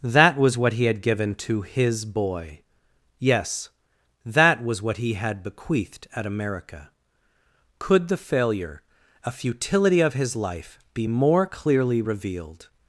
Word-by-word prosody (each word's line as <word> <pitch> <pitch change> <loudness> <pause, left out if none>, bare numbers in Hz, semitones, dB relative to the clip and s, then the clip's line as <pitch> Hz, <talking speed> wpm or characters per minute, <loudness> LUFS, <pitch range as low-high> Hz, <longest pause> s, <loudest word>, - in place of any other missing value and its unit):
That 150 +6 +7
was 135 -3 +3
what 120 -1 +2
he 120 +2 0
had 110 -3 0
given 105 -2 -1
to 110 +1 -4
his 115 +1 -1
boy. 95 -7 -6 0.6
Yes, - - 0 0.6
that 155 +2 +6
was 115 -3 -4
what 110 -1 -3
he 115 0 -3
had 105 -2 -5
bequeathed - - -6
at 110 - -6
America. 100 -7 -8 0.9
Could 190 -3 +3
the 190 - -1
failure, 110 - -2 0.4
a 120 - -5
futility 170 +10 +1
of 155 -5 +2
his 130 -3 -2
life 90 -7 -8
be 115 -1 -4
more 140 +11 +3
clearly 130 -10 0
revealed? 95 -7 -7
115 Hz, 140 wpm, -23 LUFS, 100-130 Hz, 0.9 s, That